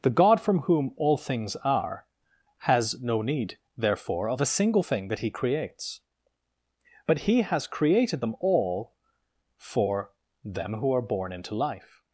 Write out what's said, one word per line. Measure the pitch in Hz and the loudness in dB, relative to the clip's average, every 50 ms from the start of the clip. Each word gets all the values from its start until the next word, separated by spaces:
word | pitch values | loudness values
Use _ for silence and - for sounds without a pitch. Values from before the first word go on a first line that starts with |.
| - | 2
The | 135 | 4
God | 117 160 175 208 226 196 | 6 6 8 8 6 4
from | - - 196 165 | 4 2 0 2
whom | 135 - 170 151 139 131 - | 2 2 2 2 2 -4 -4
all | - 151 147 151 | -2 0 0 0
things | 139 - - 135 117 107 104 - | 0 -2 -4 -4 -4 -4 -6 -8
are | - - 135 139 110 - - 95 - _ _ _ _ _ _ _ _ _ _ _ _ | -4 -2 0 0 0 0 -4 -8 -10 _ _ _ _ _ _ _ _ _ _ _ _
has | - - 131 123 117 107 - - | 2 2 2 4 2 -2 -6 -6
no | 127 120 117 110 | -2 0 0 0
need, | 110 120 156 143 110 92 - _ _ _ _ | 0 0 -2 -2 -2 -4 -6 _ _ _ _
therefore, | 120 110 104 101 - - - 92 85 98 110 | 0 2 2 2 0 -2 -4 -4 -2 -2 -2
of | 127 127 | 0 0
a | 139 | 0
single | - - - 202 226 214 - | -2 0 0 0 2 2 0
thing | - - 135 104 95 95 | 0 0 -2 -4 -2 -4
that | 110 - | -4 -4
He | - 110 | -4 -6
creates, | - - - 123 135 156 131 90 _ - - - - - _ _ _ _ _ _ _ _ _ _ _ _ _ _ _ _ _ _ _ - _ | -4 -2 -2 -2 0 -2 -4 -8 _ -14 -14 -14 -14 -16 _ _ _ _ _ _ _ _ _ _ _ _ _ _ _ _ _ _ _ -8 _
but | - 160 147 | 0 0 2
He | - - 226 254 | 2 2 2 2
has | 208 - 180 147 - | 2 2 -2 -2 -2
created | - - - 151 147 180 233 254 - - 131 | -6 -2 0 2 4 4 4 2 0 -2 -4
them | - 113 110 _ | -4 -4 -4 _
all | - 190 185 143 101 90 90 98 - _ _ _ _ _ _ _ _ _ _ _ _ _ _ | 0 2 2 2 2 0 -4 -6 -8 _ _ _ _ _ _ _ _ _ _ _ _ _ _
for | _ - - - 123 104 98 101 98 101 - _ _ _ _ _ _ | _ -20 -4 0 0 0 2 0 -4 -6 -8 _ _ _ _ _ _
them | - 107 92 95 87 98 107 | -14 -10 -8 -6 -6 -6 -6
who | 107 127 135 | -2 -2 0
are | 131 127 | 0 0
born | 117 101 110 95 95 92 | -2 -2 -6 -6 -4 -8
into | 90 90 90 - 107 | -8 -10 -10 -8 -4
life. | 107 135 147 110 92 - _ _ _ _ _ | -4 -4 -4 -6 -10 -14 _ _ _ _ _